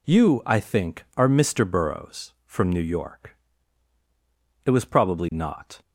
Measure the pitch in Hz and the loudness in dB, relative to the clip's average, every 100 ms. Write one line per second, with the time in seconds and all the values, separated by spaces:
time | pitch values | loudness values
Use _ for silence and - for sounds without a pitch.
0 | - 196 226 127 - 110 - 110 87 - | 4 4 6 2 0 -2 0 -4 -4 -10
1 | - - 131 139 147 - 98 90 78 - | -10 0 2 4 2 0 0 0 -2 -6
2 | - - - _ _ - 92 87 82 85 | -14 -18 -20 _ _ -2 0 0 -2 -6
3 | 69 - - _ _ _ _ _ _ _ | -8 -16 -20 _ _ _ _ _ _ _
4 | _ _ _ _ _ _ - 127 - 143 | _ _ _ _ _ _ 0 0 2 0
5 | 98 85 87 80 78 - - - _ | 0 -2 -4 -4 -8 -10 -18 -20 _